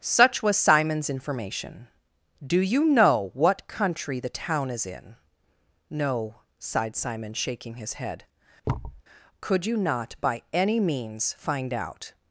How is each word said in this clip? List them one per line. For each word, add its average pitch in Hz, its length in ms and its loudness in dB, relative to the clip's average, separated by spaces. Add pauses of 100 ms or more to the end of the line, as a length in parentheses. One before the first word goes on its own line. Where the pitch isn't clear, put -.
Such - 380 4
was 208 160 2
Simon's 156 540 4
information. 123 760 -6 (580)
"Do 165 140 2
you 214 260 2
know 160 500 6
what 160 320 2
country 165 520 -2
the 120 100 -6
town 143 420 -2
is 117 160 -4
in?" 92 280 -12 (760)
"No," 131 460 -2 (200)
sighed 113 380 -2
Simon, 113 400 -6
shaking 120 400 -6
his 113 180 -8
head. 104 320 -8 (1160)
"Could 185 240 0
you 233 100 -2
not 139 460 -2
by 120 220 -2 (100)
any 202 260 2
means 123 540 -2
find 131 400 -4
out? 92 400 -6 (180)